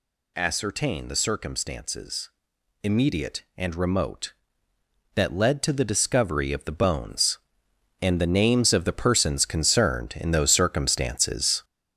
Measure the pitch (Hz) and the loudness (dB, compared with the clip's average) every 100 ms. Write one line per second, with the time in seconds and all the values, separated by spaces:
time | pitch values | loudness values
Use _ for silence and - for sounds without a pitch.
0 | _ _ _ 82 87 - 104 - 147 82 | _ _ _ -4 -2 -2 -6 -2 -2 -2
1 | 62 - - 107 - - - 62 - - | -4 -2 -2 -4 -6 -8 -8 -8 -10 -10
2 | - - - _ _ _ _ _ 104 107 | -8 -10 -10 _ _ _ _ _ 0 2
3 | 143 76 67 - _ - 90 82 90 95 | 2 0 -4 -8 _ -6 -4 0 0 0
4 | 65 50 - _ _ _ _ _ _ _ | 0 -6 -12 _ _ _ _ _ _ _
5 | _ - 92 87 110 147 - 139 113 104 | _ -2 0 2 2 2 -2 0 0 0
6 | - 131 101 73 69 69 - 76 92 76 | 2 0 2 0 0 -4 -6 0 0 0
7 | 53 - - - _ _ _ _ _ _ | -4 -2 -2 -2 _ _ _ _ _ _
8 | 92 87 87 95 110 123 113 101 85 - | 0 2 2 4 4 4 4 2 0 0
9 | 123 117 80 69 - 80 76 - 95 60 | 2 2 0 0 -2 0 2 4 2 0
10 | 58 - 85 82 71 - 90 - 69 - | -6 -6 0 2 4 4 4 0 -2 0
11 | 62 - - 55 - - _ _ _ | -2 -2 -4 -2 -2 -2 _ _ _